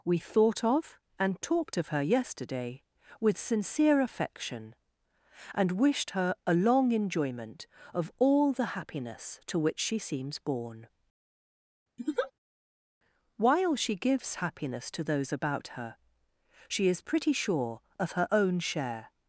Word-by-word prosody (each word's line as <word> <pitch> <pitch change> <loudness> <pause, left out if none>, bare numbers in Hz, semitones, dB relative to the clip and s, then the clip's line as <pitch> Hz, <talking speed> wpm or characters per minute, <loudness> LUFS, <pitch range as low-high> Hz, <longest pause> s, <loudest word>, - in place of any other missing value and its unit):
We 175 0 +2
thought 220 +6 +3
of 275 +8 +1 0.2
and 190 -1 +1
talked 330 - -1
of 170 - -1
her 150 -2 0
yesterday 130 - -2 0.4
with 215 -2 +3
sincere 275 +6 +3
affection, 115 - -5 0.8
and 190 -3 +2
wished 280 +9 +2
her 185 -1 +1
a 175 - +5
long 240 +8 +5
enjoyment 145 - -3 0.3
of 175 -1 -3
all 280 +2 +5
the 250 -2 -1
happiness 140 - -8
to 175 - -1
which 155 0 0
she 225 - 0
seems 145 -6 -6
born. 120 -5 -6 2.5
While 295 - +4
she 225 -2 0
gives 260 +6 0
happiness 150 -8 -5
to 165 - -5
those 145 -3 -1
about 145 -3 -3
her 115 -2 -10 0.7
she 195 -2 +2
is 180 -1 +1
pretty 315 -2 +1
sure 125 - -1 0.2
of 190 -4 -3
her 175 -1 +1
own 190 -4 +4
share. 125 -10 -4
180 Hz, 130 wpm, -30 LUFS, 140-235 Hz, 2.5 s, a